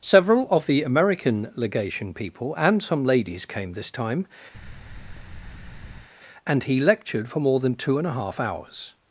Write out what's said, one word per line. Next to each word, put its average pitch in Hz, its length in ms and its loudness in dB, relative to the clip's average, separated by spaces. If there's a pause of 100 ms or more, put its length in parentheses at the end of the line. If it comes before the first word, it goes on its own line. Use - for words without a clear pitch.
Several 214 460 6
of 165 160 4
the 143 160 4
American 135 720 2
Legation 104 600 -2
people 117 420 -6
and 190 240 4
some 147 240 0
ladies 107 400 2
came 95 280 -8
this 104 180 -8
time, 127 340 -2 (2250)
and 143 180 0
he 135 180 0
lectured 139 480 0
for 156 100 -2
more 135 200 4
than 127 160 2
two 135 220 0
and 165 80 -2
a 160 60 -2
half 110 300 -4
hours 87 520 -8 (160)